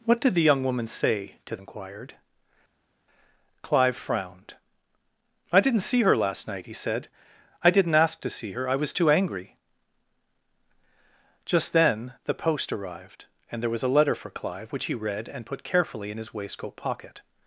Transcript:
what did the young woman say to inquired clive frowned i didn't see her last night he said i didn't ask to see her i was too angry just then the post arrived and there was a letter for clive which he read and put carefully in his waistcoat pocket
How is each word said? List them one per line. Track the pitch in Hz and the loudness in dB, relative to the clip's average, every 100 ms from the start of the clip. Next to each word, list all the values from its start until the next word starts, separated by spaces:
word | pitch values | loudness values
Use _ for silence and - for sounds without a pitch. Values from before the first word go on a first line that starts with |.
what | - 226 | 2 2
did | 262 | 4
the | 175 | 4
young | 156 135 | 4 4
woman | 131 127 113 | 2 0 0
say | - 135 107 98 - | 0 2 0 -4 -14
to | - 107 | -10 -10
inquired | 98 110 95 101 131 - _ _ _ _ _ _ _ _ _ _ _ _ _ _ | -10 -12 -12 -12 -16 -18 _ _ _ _ _ _ _ _ _ _ _ _ _ _
clive | - 139 127 120 | 0 4 4 0
frowned | - 113 92 90 - - _ _ _ _ _ _ _ _ _ | -4 -4 -4 -14 -20 -20 _ _ _ _ _ _ _ _ _
i | 180 | 4
didn't | 262 233 - | 4 2 2
see | 247 | 2
her | 202 | 4
last | 123 101 95 - | 4 2 -2 -6
night | 98 | -8
he | 110 | -8
said | - 120 113 - _ _ _ _ _ | -6 -4 -4 -6 _ _ _ _ _
i | 175 | 4
didn't | 190 165 | 4 4
ask | 156 160 - | 4 4 0
to | 127 | -4
see | - 104 | -4 -6
her | 101 127 | -6 -2
i | 135 | 0
was | 147 | 0
too | - 160 | 2 4
angry | 156 185 95 95 _ _ _ _ _ _ _ _ _ _ _ _ _ _ _ _ _ _ _ | 4 2 -6 -10 _ _ _ _ _ _ _ _ _ _ _ _ _ _ _ _ _ _ _
just | - 170 - | -2 0 2
then | 165 160 107 123 - | 4 4 2 -6 -10
the | - | -6
post | 135 165 147 - | -2 -2 -2 -2
arrived | 110 95 87 95 - - _ _ | -4 -6 -10 -16 -20 -20 _ _
and | 117 | -4
there | 113 | -2
was | 117 | 0
a | 127 | 2
letter | 139 147 | 4 4
for | 117 101 | 0 -6
clive | - 98 92 110 | -8 -8 -8 -8
which | 135 | -6
he | - | -4
read | 123 107 101 117 | -4 -4 -4 -6
and | 135 | -10
put | 113 135 | -8 -10
carefully | - 180 170 110 104 | 0 0 0 -6 -8
in | 107 | -8
his | 110 | -8
waistcoat | 107 101 - 107 - | -8 -6 -6 -8 -6
pocket | 135 123 95 - _ _ | -6 -6 -10 -20 _ _